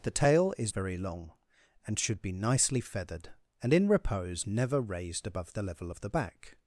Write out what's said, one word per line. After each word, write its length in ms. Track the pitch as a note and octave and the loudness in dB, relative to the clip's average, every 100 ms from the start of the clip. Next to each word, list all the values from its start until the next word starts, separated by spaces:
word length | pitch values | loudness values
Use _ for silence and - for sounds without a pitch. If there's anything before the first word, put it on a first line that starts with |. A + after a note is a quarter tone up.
The 80 | B2 | -2
tail 420 | - C#3+ D#3+ F#3+ - | 4 6 6 4 0
is 160 | A2 | -2
very 240 | - F#2+ F2+ | -2 -2 -2
long, 360 | F#2+ E2+ E2 - _ _ _ _ - | -4 -6 -12 -18 _ _ _ _ -6
and 120 | G#2 | -2
should 240 | - A2 | -2 -2
be 100 | G2+ | -4
nicely 480 | F#2 A2 C3 - B2+ | -2 2 2 2 0
feathered, 500 | - G2+ F2+ E2 - - _ _ | -4 -8 -6 -10 -12 -20 _ _
and 120 | A#2+ | 4
in 160 | E3 G3+ | 4 6
repose 580 | G#3 - G2 F2+ F2 G2+ | 4 2 -2 -2 -6 -2
never 340 | G#2+ B2+ C#3 | 0 0 0
raised 460 | A2+ F2+ F2+ E2 G#2+ | -2 -6 -6 -6 -6
above 260 | F2+ E2+ | -6 -6
the 100 | - | -6
level 260 | G2 E2+ E2+ | -6 -6 -10
of 120 | F2 | -8
the 100 | G#2 | -4
back. 480 | E3 F#2 _ - - | -2 -4 _ -20 -20